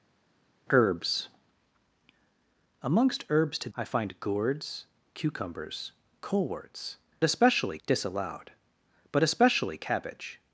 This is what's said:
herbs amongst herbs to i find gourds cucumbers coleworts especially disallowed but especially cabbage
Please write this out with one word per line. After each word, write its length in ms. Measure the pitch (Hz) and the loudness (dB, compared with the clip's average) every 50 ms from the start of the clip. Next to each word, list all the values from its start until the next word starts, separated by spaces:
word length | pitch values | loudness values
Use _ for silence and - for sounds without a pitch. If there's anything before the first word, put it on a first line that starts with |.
| _ _ _ _ _ _ _ _ _ _ _ _ _ - | _ _ _ _ _ _ _ _ _ _ _ _ _ 4
herbs 600 | 139 131 113 101 87 85 - - - - - - _ _ _ _ _ _ _ _ _ _ _ _ _ _ _ _ _ _ _ _ _ _ _ _ _ _ _ _ _ _ | 6 6 6 6 2 -2 -4 -6 -6 -6 -8 -12 _ _ _ _ _ _ _ _ _ _ _ _ _ _ _ _ _ _ _ _ _ _ _ _ _ _ _ _ _ _
amongst 420 | - 127 156 214 262 262 - - - - | -2 2 4 4 4 4 2 -2 -2 2
herbs 280 | 151 156 160 151 - - | 2 2 2 2 -2 -8
to 100 | - 120 - | -8 -8 -6
i 80 | - 113 | -6 -6
find 340 | - - 123 110 98 90 _ | -2 0 -2 -2 -2 -6 _
gourds 640 | - 104 101 101 110 123 143 151 - - - - - _ _ _ _ _ _ | -4 -2 -2 0 0 -2 -2 -4 -6 -12 -12 -14 -16 _ _ _ _ _ _
cucumbers 760 | - - 151 151 - 104 90 78 80 78 - - - - - _ _ _ _ _ _ | -4 -4 -4 -2 -4 -8 -6 -6 -10 -10 -10 -10 -12 -14 -16 _ _ _ _ _ _
coleworts 760 | - - 196 202 180 117 87 - - - - - - - - _ _ _ _ _ 160 | -6 -2 -2 0 0 -2 -4 -8 -10 -14 -16 -14 -14 -14 -14 _ _ _ _ _ 0
especially 540 | 156 - - 233 - - - - 98 80 78 _ | 0 4 6 6 6 6 4 -2 -2 -6 -6 _
disallowed 640 | - 131 - - 95 90 101 95 85 - - - - - _ _ _ _ _ _ _ _ _ _ _ - | 0 0 0 0 -4 -4 -4 -6 -6 -8 -12 -14 -20 -20 _ _ _ _ _ _ _ _ _ _ _ 0
but 100 | 139 120 | 2 2
especially 540 | 117 - - 240 247 - - - 95 80 | 2 4 4 4 4 4 0 -2 -4 -6
cabbage 640 | - - - 120 95 - - - - - - - - _ _ | -8 -4 -2 -2 -2 -2 -8 -14 -12 -16 -16 -16 -18 _ _